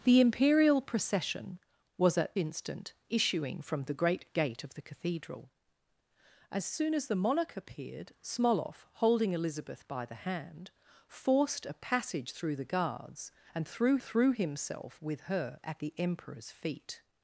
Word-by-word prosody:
The 250 0 +10
imperial 280 +4 +7
procession 195 - -2 0.4
was 180 -1 +5
at 170 +4 +1
instant 170 +2 -4 0.2
issuing 180 - +1
from 150 -1 -4
the 145 - -4
great 170 +4 0
gate 145 -8 0
of 140 - -12
the 150 - -11
cathedral. 165 +3 -7 1.0
As 195 -2 -2
soon 315 - 0
as 285 -3 -1
the 215 - +1
monarch 275 - +1
appeared, - - -11
Smoloff, 235 -7 0
holding 225 -4 +4
Elizabeth 165 -3 -5
by 125 -3 -5
the 115 - -13
hand, 175 - -7 0.4
forced 285 +2 +2
a - - -7
passage 185 - -2
through 155 -4 -3
the 135 - -5
guards, 180 +2 -3 0.2
and 160 -2 -3
threw 255 +4 +3
threw 245 +4 +4
himself 170 - -4
with 155 -2 -5
her 185 -2 -3
at 160 -2 -7
the 150 +1 -6
emperor's 175 -1 -4
feet. - - -8
180 Hz, 145 wpm, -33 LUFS, 155-240 Hz, 1.0 s, The